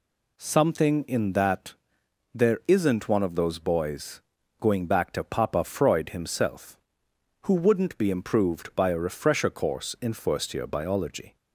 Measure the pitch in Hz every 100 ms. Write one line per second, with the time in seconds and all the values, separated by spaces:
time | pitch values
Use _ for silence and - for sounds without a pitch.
0 | _ _ _ _ - 160 160 156 151 151
1 | - 123 104 95 98 92 - - _ _
2 | _ _ _ 113 117 113 - 196 160 110
3 | - 101 95 85 85 82 90 85 78 71
4 | - - _ _ _ _ 110 98 87 92
5 | 85 - - - 110 90 - - 135 87
6 | 76 92 80 - 90 - - - _ _
7 | _ _ _ _ - 185 180 190 185 -
8 | 104 90 - 117 92 82 - - 92 85
9 | 87 - 151 147 92 - 82 65 - -
10 | 117 113 - 73 - 69 62 71 80 98
11 | 80 - - _ _